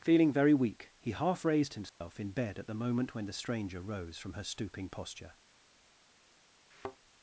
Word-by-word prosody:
Feeling 165 -3 +8
very 145 +1 +8
weak, 125 -7 -1
he - - -4
half 175 +3 0
raised 150 -3 +3
himself 90 -4 -11
in 100 -2 -5
bed 105 -1 -3
at - - -9
the 110 - -8
moment 120 +3 0
when 110 -3 -5
the 100 - -8
stranger 100 -5 -4
rose 90 -5 -7
from - - -10
her - - -8
stooping 95 -2 -6
posture. - - -10
115 Hz, 165 wpm, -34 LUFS, 95-140 Hz, -, Feeling